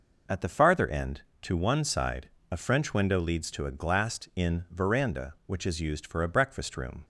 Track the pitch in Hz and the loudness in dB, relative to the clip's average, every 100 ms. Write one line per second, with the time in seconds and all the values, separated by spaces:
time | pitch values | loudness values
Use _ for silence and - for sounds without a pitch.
0 | _ _ - 95 92 - 160 180 92 73 | _ _ -6 -4 -4 4 6 6 2 0
1 | 65 67 - _ - 87 95 147 147 - | -2 -6 -12 _ -2 0 2 2 0 0
2 | 64 62 - _ _ 87 - 131 151 104 | 0 -2 -10 _ _ -6 2 2 2 2
3 | 98 95 82 85 - - 71 67 82 95 | 4 2 2 -2 -4 -6 -6 -4 0 2
4 | 110 - - - 87 85 87 90 95 123 | 0 -6 -8 0 0 0 -4 -2 0 2
5 | 131 67 67 - - 92 98 80 80 76 | 0 -4 -8 -12 -8 -4 -4 -2 -2 -4
6 | - 82 85 107 131 - - - 62 76 | -4 -2 0 2 0 -2 -8 -8 -8 -8